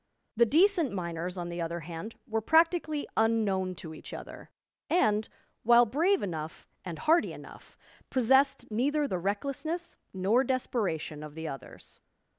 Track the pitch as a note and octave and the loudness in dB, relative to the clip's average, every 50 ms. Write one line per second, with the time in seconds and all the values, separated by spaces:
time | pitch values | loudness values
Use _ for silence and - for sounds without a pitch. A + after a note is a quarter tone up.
0 | _ _ _ _ _ _ _ A3 A#3 G3+ B3 D#4+ F#4 G4+ - F4+ D#4 A#3 G3 F#3+ | _ _ _ _ _ _ _ 0 2 4 6 4 4 4 4 0 -2 0 -2 -2
1 | E3+ E3+ E3 D#3+ E3+ F3+ F3 F#3 E3+ F3 E3+ E3+ E3 D#3+ E3 E3+ D3 E3 E3+ D#3+ | -4 -4 -4 -4 -4 -4 -4 -4 -6 -4 -4 -4 -2 -2 -4 -6 -6 -6 -6 -6
2 | F3+ A3+ - _ _ - G#3+ A3 A3 - D#4 D#4+ E4+ - - E4+ - - - - | -6 -8 -10 _ _ -4 -4 -4 -2 4 4 4 4 4 -2 -6 -4 -4 -6 -6
3 | C#4+ - _ - A3 A3+ A3+ A3+ G#3+ G3+ F#3+ F#3+ F#3 F#3 F3+ - - D#3 D#3+ D#3 | -6 -2 _ 2 2 4 4 2 2 2 0 0 -2 -4 -6 -6 -8 -8 -10 -10
4 | - - E3+ C#3 - - - A2+ E3 _ _ _ _ _ _ _ _ _ D#4 F4+ | -10 -8 -8 -8 -8 -10 -12 -12 -14 _ _ _ _ _ _ _ _ _ 0 2
5 | C#4+ G#3+ G#3 G#3+ A3 - _ _ _ _ _ _ _ G#3+ A#3+ A#3+ B3 G#3 B3 C#4+ | 2 2 2 0 -4 -6 _ _ _ _ _ _ _ 4 6 6 6 4 2 0
6 | E4+ F#4+ G4+ D4 G#3+ F#3+ E3 D#3 D3+ E3 - - - _ _ _ _ F#3 E3 - | 2 2 2 2 0 -2 -2 -4 -4 -6 -8 -16 -20 _ _ _ _ -8 -8 -4
7 | - - D#4+ F4 A3+ F3+ D3+ D3 C#3+ - - - - - - _ _ - - _ | 2 2 2 2 2 -2 -8 -8 -10 -12 -14 -14 -16 -20 -20 _ _ -20 -20 _
8 | _ _ - C4 A#3 A3 C4 C4 C#4+ - - - - - G#3+ A3 B3+ D4 C4+ D4+ | _ _ -2 -2 4 6 6 6 6 2 -4 -12 -10 -6 -2 0 0 0 2 0
9 | D4 A#3+ G3 F3+ E3 G3 G#3 - - C#4 C4+ - - D4+ E4 F4 - - - _ | 0 0 -2 0 0 -2 -2 0 -4 -4 -4 -4 -2 -2 -2 -2 -2 -6 -6 _
10 | _ _ - F#3+ F3+ G3 A3 B3 C4 A#3+ C4 B3+ - - - A#3+ G#3 F3+ D#3+ D3+ | _ _ -8 -4 0 2 2 2 2 2 -2 -2 -2 -4 -2 0 0 0 -2 -2
11 | - - D#3 D3 C#3 D3 D3 D#3+ D#3+ D3+ C#3 C3+ - - F#2 F#2 - - - - | -6 -8 -8 -8 -8 -8 -8 -6 -6 -6 -6 -6 -8 -14 -14 -12 -12 -12 -12 -14
12 | _ _ _ _ _ _ _ | _ _ _ _ _ _ _